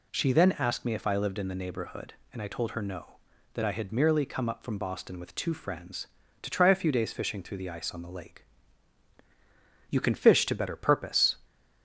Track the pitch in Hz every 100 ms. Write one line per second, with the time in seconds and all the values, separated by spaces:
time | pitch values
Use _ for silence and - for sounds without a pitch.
0 | _ - 139 127 185 160 127 - 120 110
1 | 107 101 104 98 95 92 92 92 87 -
2 | - - _ 120 104 - 113 120 101 92
3 | - - _ _ _ - 110 101 98 110
4 | 160 156 135 - 117 113 - 104 98 92
5 | - 90 90 - 170 160 - 87 90 -
6 | - _ _ _ - - 180 185 160 127
7 | 110 - 107 101 - 98 92 85 - 85
8 | 87 90 - - _ _ _ _ _ _
9 | _ - _ _ _ _ _ _ _ 135
10 | - 107 233 180 - 107 101 82 - 143
11 | - - - - - _ _ _